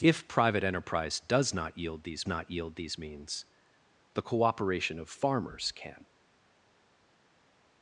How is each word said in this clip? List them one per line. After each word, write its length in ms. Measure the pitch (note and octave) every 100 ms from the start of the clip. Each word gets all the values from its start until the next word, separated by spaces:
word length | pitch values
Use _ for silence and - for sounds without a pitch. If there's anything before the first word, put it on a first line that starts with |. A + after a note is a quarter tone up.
If 260 | E3 D#3+ -
private 360 | - A#2 G#2
enterprise 560 | F#2+ F2+ - E2+ D#2 -
does 340 | - B2 C3
not 240 | F#2 D#2+ -
yield 260 | E2+ D#2+
these 240 | E2+ D#2 -
not 240 | E2+ E2
yield 260 | F2 E2 D#2+
these 240 | D#2+ -
means, 460 | D#2 D2 D2 - - _ _ _ _ _ _
the 80 | -
cooperation 760 | - A#2+ A2+ - G2 F2+ - E2
of 120 | D#2+
farmers 600 | - C#3 C3+ F2 - -
can. 360 | - - - - _ _ _ _ _ _ _ _ _ _ _ _ _ _ _ _ _